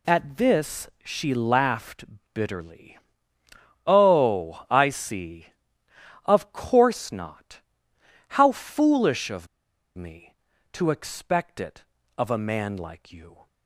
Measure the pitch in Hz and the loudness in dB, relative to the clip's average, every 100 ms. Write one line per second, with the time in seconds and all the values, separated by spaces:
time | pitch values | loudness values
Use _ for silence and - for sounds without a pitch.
0 | - 170 143 139 254 175 151 - - _ | 2 0 -2 -2 2 2 -2 -12 -16 _
1 | - - 156 123 117 123 135 113 - - | -14 -6 -4 -2 2 2 2 -4 -10 -20
2 | - 107 _ 113 104 95 82 80 - - | -20 -20 _ -6 -6 -6 -12 -20 -20 -20
3 | _ _ _ _ _ - _ _ - 196 | _ _ _ _ _ -20 _ _ 4 6
4 | 202 165 123 98 82 85 - 127 143 131 | 8 6 4 0 -6 -16 0 2 2 -2
5 | - 101 85 85 - _ _ _ _ _ | -10 -8 -10 -14 -20 _ _ _ _ _
6 | - - - 202 - - - 247 240 - | -20 -12 2 2 0 -16 2 4 4 0
7 | - 98 82 - _ - _ _ _ _ | -12 -12 -12 -16 _ -20 _ _ _ _
8 | _ _ _ - 277 - - - 302 285 | _ _ _ 4 4 2 -10 2 4 4
9 | 196 120 - 95 85 _ _ _ _ 92 | 2 0 -6 -10 -12 _ _ _ _ -16
10 | 87 80 _ _ _ _ _ - 170 147 | -14 -16 _ _ _ _ _ -4 -4 -4
11 | - - - 175 - - 85 - _ _ | -10 -16 -4 -4 -4 -12 -12 -12 _ _
12 | _ - 113 113 107 110 104 98 82 82 | _ -8 -4 -2 -2 -4 -6 -8 -10 -14
13 | - 85 82 _ _ _ | -20 -20 -20 _ _ _